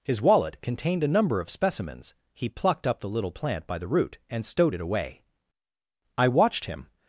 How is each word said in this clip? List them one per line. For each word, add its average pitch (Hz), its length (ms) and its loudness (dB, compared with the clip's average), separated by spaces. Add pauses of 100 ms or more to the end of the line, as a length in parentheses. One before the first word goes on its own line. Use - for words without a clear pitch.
His 117 180 -2
wallet 127 420 4
contained 156 400 -2
a 147 100 0
number 175 260 2
of 85 120 -4
specimens; 80 640 -4 (180)
he 120 160 -4
plucked - 380 0
up 120 140 0
the 101 80 -6
little 101 220 -2
plant 101 360 -4
by 87 100 -2
the 85 100 -6
root, 135 300 0 (140)
and 117 120 -4
stowed 165 300 2
it 87 80 -6
away. 85 440 -4 (920)
I 127 140 4
watched 170 340 2
him 76 260 -10 (180)